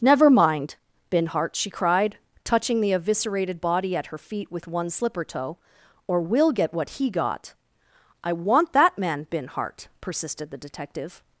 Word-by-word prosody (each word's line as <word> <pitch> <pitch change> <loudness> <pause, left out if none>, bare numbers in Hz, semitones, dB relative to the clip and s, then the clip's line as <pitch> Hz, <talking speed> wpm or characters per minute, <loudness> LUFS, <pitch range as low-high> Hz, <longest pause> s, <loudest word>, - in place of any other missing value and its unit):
"Never 285 +3 +9
mind 155 - +4 0.4
Binhart," 165 -2 0
she 205 - 0
cried, 190 +3 +1 0.3
touching 230 0 +1
the 205 -2 +2
eviscerated 190 -1 -1
body 180 +2 0
at - - -4
her 155 - -10
feet 205 +6 -9
with 170 -1 -8
one 170 0 -3
slipper 180 -1 -3
toe, 140 +2 -7 0.5
"or 180 -1 +2
we'll 255 - +4
get 190 - 0
what 160 -3 -3
he 270 -2 -2
got!" 170 -4 -3 0.7
"I 170 - -1
want 225 - +3
that 295 +7 +6
man 160 -6 -3
Binhart!" 155 -6 -6
persisted 155 -4 -6
the 140 - -11
detective. 145 +4 -11
175 Hz, 160 wpm, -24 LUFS, 165-215 Hz, 0.7 s, Never